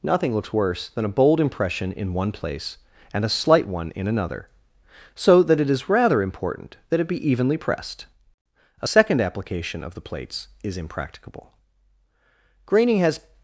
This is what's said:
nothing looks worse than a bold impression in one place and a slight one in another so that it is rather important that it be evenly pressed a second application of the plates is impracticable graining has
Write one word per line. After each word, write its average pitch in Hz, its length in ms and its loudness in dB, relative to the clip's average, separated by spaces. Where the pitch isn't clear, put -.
nothing 156 300 0
looks 107 200 -4
worse 98 360 0
than 110 160 -4
a 101 140 -2
bold 151 200 6
impression 101 520 -2
in 92 220 -6
one 95 180 -2
place - 460 -10
and 104 100 -2
a 107 60 -2
slight - 380 4
one 85 260 -6
in 95 160 -4
another 95 400 -4
so 180 280 6
that 156 180 4
it 139 100 0
is 135 200 0
rather 196 320 4
important - 560 -6
that 165 100 2
it 165 80 -2
be 165 220 -2
evenly 127 280 2
pressed - 480 -6
a 117 60 -4
second 196 380 4
application 87 600 -6
of 90 120 -12
the 95 60 -12
plates - 480 -12
is 95 140 -6
impracticable - 760 -12
graining 226 340 4
has 160 260 0